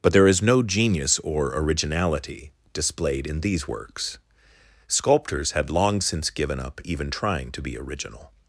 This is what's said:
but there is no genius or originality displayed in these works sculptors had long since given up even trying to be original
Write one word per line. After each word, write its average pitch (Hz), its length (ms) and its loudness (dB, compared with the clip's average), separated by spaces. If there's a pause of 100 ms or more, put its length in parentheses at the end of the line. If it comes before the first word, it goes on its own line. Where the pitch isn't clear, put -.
but 90 120 4
there 98 140 8
is 95 140 6
no 123 220 4
genius 95 560 0
or 73 360 -2
originality 76 960 -2 (200)
displayed 69 540 -2
in 78 160 -4
these 95 260 -2
works - 500 -10 (720)
sculptors - 640 2
had 78 180 0
long 98 300 4
since 80 300 -2
given 71 280 -2
up 65 260 -10
even 73 260 -4
trying 71 420 -2
to - 100 -10
be 65 140 -8
original 65 560 -12 (160)